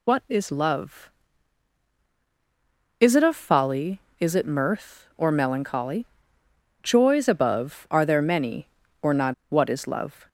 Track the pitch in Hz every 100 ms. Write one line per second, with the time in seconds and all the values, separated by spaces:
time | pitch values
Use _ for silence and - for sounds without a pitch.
0 | - 254 _ 214 - 143 156 139 - -
1 | - _ _ _ _ _ _ _ _ _
2 | _ _ _ _ _ _ _ _ _ _
3 | 240 269 320 311 - 147 135 135 160 190
4 | _ _ 170 180 - 143 139 208 - -
5 | _ - 160 151 131 131 139 131 123 185
6 | 240 _ _ _ _ _ _ _ - 240
7 | 262 294 254 175 123 107 135 - - 156
8 | 156 151 151 175 123 117 - _ _ _
9 | 151 143 131 131 _ 151 131 127 - -
10 | 147 - -